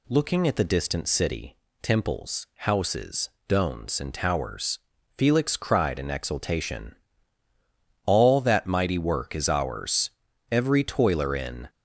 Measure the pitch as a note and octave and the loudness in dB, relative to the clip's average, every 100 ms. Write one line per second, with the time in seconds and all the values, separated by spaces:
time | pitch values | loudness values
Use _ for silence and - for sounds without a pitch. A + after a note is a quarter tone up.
0 | - B2+ D3 F3+ E3+ - F#2 F2+ - F2 | 2 0 2 0 2 0 2 2 0 -4
1 | - - D#2+ A#1 A1 _ _ _ - A2 | -2 0 0 -2 -10 _ _ _ 0 0
2 | - C2+ - - - _ - G#2 F2 - | 0 -6 -8 -10 -12 _ 0 0 0 -6
3 | - - - _ - G2 F2 A#1+ G1+ - | -8 -8 -8 _ 0 0 0 -4 -8 -8
4 | C#2 - F2+ F2 A1 G1+ - - _ _ | -6 -2 0 0 -4 -8 -8 -8 _ _
5 | _ - C#3 D#3 D3 - - G#2 D2+ C2 | _ 0 4 4 2 -6 0 2 2 -2
6 | C#2 C#2 - C#2+ - E2 - A#1 A1 - | -4 -6 -4 -6 -2 -2 -2 -8 -10 -16
7 | _ _ _ _ _ _ _ _ _ _ | _ _ _ _ _ _ _ _ _ _
8 | - G#2 B2 C3+ B2 G#2+ F#2 F2+ F#2 F2+ | 2 6 6 4 2 0 2 0 0 0
9 | E2 D2 B1 D#2+ D2 D2 C2 A1 G1+ - | 0 -2 -4 -4 0 0 -2 -6 -4 -4
10 | - _ _ _ _ A#2 B2+ C#3+ C#3 - | -4 _ _ _ _ 0 2 2 2 2
11 | A2+ E2 C#2+ C#2 B1+ B1 C2 _ | 4 4 0 -2 -4 -8 -14 _